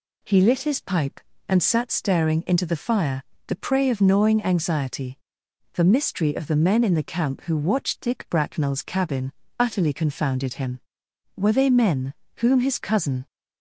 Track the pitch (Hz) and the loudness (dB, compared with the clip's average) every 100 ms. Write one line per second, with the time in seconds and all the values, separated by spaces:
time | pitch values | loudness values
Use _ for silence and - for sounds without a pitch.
0 | _ _ - 196 196 262 302 285 - 185 | _ _ 2 4 4 2 -2 -6 -2 -2
1 | 139 - _ - - 185 - 233 247 - | -2 -6 _ -20 0 0 2 -2 -2 -4
2 | - 175 160 156 - 175 165 165 - 220 | 0 2 2 0 0 -2 0 -4 -2 -2
3 | 147 135 - - - 202 - 269 269 226 | 0 -4 -8 -20 -10 -8 -2 0 0 2
4 | 190 196 214 220 185 180 170 156 135 - | 4 4 4 2 2 0 0 -2 -2 -6
5 | 127 131 _ _ _ _ _ - 175 247 | -8 -10 _ _ _ _ _ 0 4 4
6 | - - 151 147 147 151 170 226 226 160 | 0 -2 -2 -2 -2 0 2 2 2 0
7 | - 170 147 139 - 156 147 262 - - | -2 -2 -2 -4 -4 -2 0 -2 -2 -6
8 | 247 254 - 165 147 - 143 135 - 185 | -4 -6 -2 -2 0 -2 -2 -4 -4 -4
9 | 180 135 131 - - - 240 - 160 139 | -2 -2 -4 -10 -20 -2 -2 0 -2 0
10 | 156 - 143 131 131 - 131 127 _ _ | -4 0 -2 0 -4 -4 -6 -8 _ _
11 | _ _ _ - 202 220 269 247 220 135 | _ _ _ -2 0 2 2 4 2 0
12 | 131 - - - 233 262 262 - - 208 | -4 -10 -20 -2 0 2 0 -4 -2 -2
13 | 151 131 139 _ _ _ | 0 -4 -8 _ _ _